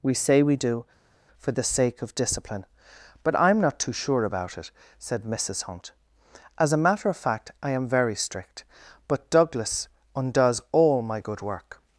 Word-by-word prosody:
"We 130 -2 +1
say 140 +3 +5
we 145 0 +4
do, 120 -3 -2 0.5
for - - -4
the - - -2
sake 125 -2 +1
of 120 - -9
discipline, 105 -6 -3 0.6
but 160 - +1
I'm 195 +5 +5
not 150 -7 +1
too 125 - -2
sure 130 -1 0
about 95 -3 -5
it," - - -13 0.3
said - - -6
Missus - - -3
Hunt. - - -14 0.7
"As 160 -2 +3
a 155 +1 +3
matter 200 +4 +3
of 190 - 0
fact, 110 -5 -4
I 140 - -3
am 130 -1 -2
very 125 -4 +2
strict, - - -6 0.5
but 140 -1 -2
Douglas 160 -10 +2 0.3
undoes 125 -4 +2
all 155 -6 +5
my 110 -1 -5
good 105 -1 -9
work. 100 -2 -9
130 Hz, 175 wpm, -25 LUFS, 115-145 Hz, 0.7 s, say